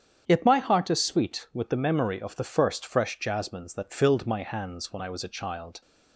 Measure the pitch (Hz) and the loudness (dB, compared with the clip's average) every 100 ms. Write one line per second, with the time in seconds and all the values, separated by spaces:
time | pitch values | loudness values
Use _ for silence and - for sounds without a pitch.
0 | _ _ - 170 240 269 - 185 180 165 | _ _ 2 4 6 4 4 2 4 0
1 | - 170 107 - - 123 113 127 143 160 | 0 0 0 -4 -10 -8 -2 0 2 2
2 | 113 95 101 - 127 - 135 - - 127 | 0 -2 -6 -8 -2 2 2 0 0 0
3 | 110 - - 104 101 92 87 - 98 - | 0 -4 -2 -2 -4 -8 -8 -8 -8 2
4 | 139 135 117 107 92 110 92 87 - 98 | 4 4 2 -4 -4 -6 -6 -8 -10 -8
5 | 92 90 92 - 98 85 85 - _ _ | -8 -8 -10 -8 -6 -8 -10 -16 _ _
6 | _ | _